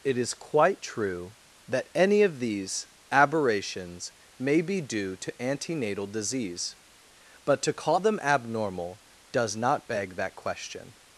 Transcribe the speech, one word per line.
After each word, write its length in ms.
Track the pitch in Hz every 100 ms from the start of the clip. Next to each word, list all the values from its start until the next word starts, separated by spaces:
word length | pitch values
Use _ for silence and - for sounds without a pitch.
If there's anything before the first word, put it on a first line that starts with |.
It 140 | 139 123
is 160 | 117
quite 500 | - - 151 170 202
true 540 | - - 101 90 90 - - - -
that 220 | 127 -
any 280 | - 190 208
of 180 | 202 139
these 480 | 120 101 95 - - - _
aberrations 1000 | 131 143 160 135 104 - - 90 87 - - - -
may 240 | 131 156
be 180 | 170 196
due 380 | 135 110 98 92
to 240 | - -
antenatal 680 | 123 143 - 165 110 101 98
disease, 680 | 110 104 131 101 87 - - - - - - - -
but 180 | - 135
to 100 | -
call 260 | - - 175
them 200 | 208 214
abnormal 800 | 143 139 117 113 104 92 87 95 - - -
does 240 | 127 113
not 320 | 107 123 143 -
beg 280 | 110 98
that 200 | 90 92
question. 600 | - - 87 - - - - -